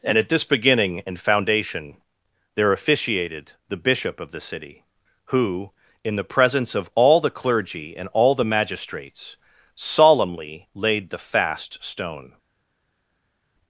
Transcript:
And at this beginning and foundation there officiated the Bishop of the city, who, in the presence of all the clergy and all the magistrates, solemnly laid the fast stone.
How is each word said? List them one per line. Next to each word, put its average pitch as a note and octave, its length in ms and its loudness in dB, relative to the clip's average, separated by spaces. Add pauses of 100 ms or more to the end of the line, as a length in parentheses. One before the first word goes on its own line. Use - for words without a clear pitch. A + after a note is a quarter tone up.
And A2 140 0
at G#2+ 120 0
this D#3+ 140 0
beginning A2 640 2
and F2+ 140 -8
foundation G2+ 760 0 (600)
there G#2 180 4
officiated F2+ 800 -2 (160)
the G2 80 -6
Bishop F#2+ 420 -2
of D#2 120 -10
the D#2+ 80 -10
city, D2+ 440 -12 (420)
who, G2 460 -2 (320)
in G#2+ 120 -4
the G2+ 80 -2
presence B2+ 520 0
of G2 200 -4
all C#3+ 260 6
the D3 80 -2
clergy F2+ 680 -4
and F#2 160 -10
all B2 240 4
the B2 100 0
magistrates, G2+ 920 -6 (400)
solemnly F2+ 1000 2
laid G#2 360 -2
the F2 80 -10
fast - 680 -4
stone. D2 480 -10 (1400)